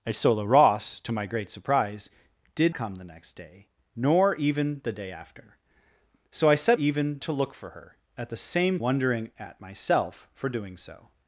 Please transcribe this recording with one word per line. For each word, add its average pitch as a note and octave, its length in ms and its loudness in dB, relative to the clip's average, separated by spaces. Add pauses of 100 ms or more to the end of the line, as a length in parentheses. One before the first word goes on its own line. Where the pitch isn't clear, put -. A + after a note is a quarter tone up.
Isola A2 380 2
Ross, C#3 560 4
to - 100 -8
my G#2+ 140 -2
great G#2 240 -6
surprise, G#2+ 600 -2 (460)
did E3 200 2
come G#2+ 220 -6
the F#2 80 -12
next E2+ 300 -18
day, F2+ 340 -18 (280)
nor E3 400 4
even D3 500 0
the A#2 80 -2
day G2 180 -8
after; - 460 -16 (720)
so D#3 200 4
I D3 60 8
set A#3 220 4
even D3 480 0
to E3 100 -6
look C3+ 220 -2
for F2+ 160 -14
her, - 260 -18 (200)
at A#2+ 140 -8
the A2+ 60 -6
same F3+ 440 0
wondering B2+ 600 0
at G2 220 -14
myself G2 760 -2
for - 160 -6
doing G2+ 280 -8
so. - 300 -16 (200)